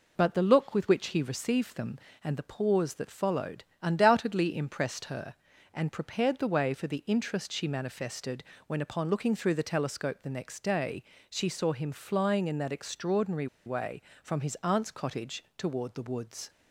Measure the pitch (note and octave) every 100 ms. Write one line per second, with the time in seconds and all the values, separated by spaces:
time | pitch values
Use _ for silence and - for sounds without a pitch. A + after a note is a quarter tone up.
0 | _ - F3 F#3 F#3 G#3+ - G#3 - F3+
1 | - F3 B2+ C3 - B3 A#3 - A#2 C#3
2 | - - - C#3 - - G#3 F#3+ D#3+ -
3 | C#3+ - G3 D#3+ F#2+ - - _ E3+ E3
4 | G#3+ A#3 A3+ G3 E3+ C#3+ C#3+ - C3 -
5 | - B2+ - - _ - - - D#3+ -
6 | D#3+ - B3 C4+ B3 D#3+ C3+ C3+ D#3 C#3+
7 | - A3 - F#3+ - - D#3 C3+ C3 -
8 | B2 - C3 B2+ - - _ D#3 D3 -
9 | D#3+ G3+ A#3 G#3+ F#3+ D#3 D#3 D#3+ C#3+ -
10 | C#3+ - C3+ C3 - - G3 F#3 B2+ -
11 | - - _ - F#3+ - E3+ B2+ D3 C3+
12 | - G3 G3 G3+ F3 D3+ C#3 C#3 - -
13 | F3 G3+ G3+ D#3+ C3+ _ A#2 B2 A2+ -
14 | - - - D#3 C#3 - F3 G#3 A3 -
15 | C3+ A#2+ A#2 - _ - F3 C3 A#2+ -
16 | A#2+ B2 A2+ - - _ _